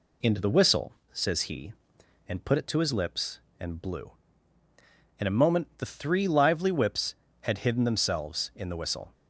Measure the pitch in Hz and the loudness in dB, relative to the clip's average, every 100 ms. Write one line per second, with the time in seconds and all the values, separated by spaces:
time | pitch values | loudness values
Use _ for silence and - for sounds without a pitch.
0 | _ _ 117 98 101 143 190 78 - - | _ _ 0 2 4 4 4 2 -2 -14
1 | _ - - 82 - 71 76 - _ _ | _ -6 -2 -2 -4 -8 -10 -16 _ _
2 | - _ - 92 - 143 - 151 160 113 | -20 _ -8 -8 0 0 0 -2 0 0
3 | 87 - - - _ _ 87 85 92 82 | -2 -4 -8 -10 _ _ -8 -6 -6 -8
4 | 50 _ _ _ _ _ _ _ _ _ | -10 _ _ _ _ _ _ _ _ _
5 | _ _ 101 104 156 175 160 - 127 - | _ _ 0 4 4 4 -2 -10 -12 -8
6 | 143 185 196 151 143 160 190 170 104 - | -2 0 2 4 4 4 0 2 0 0
7 | - - _ _ - 104 123 117 120 110 | -8 -10 _ _ -4 0 0 2 2 2
8 | - 85 76 - - - 90 85 85 - | 0 -2 -4 -8 -8 -8 -6 -6 -6 -6
9 | 50 _ | -10 _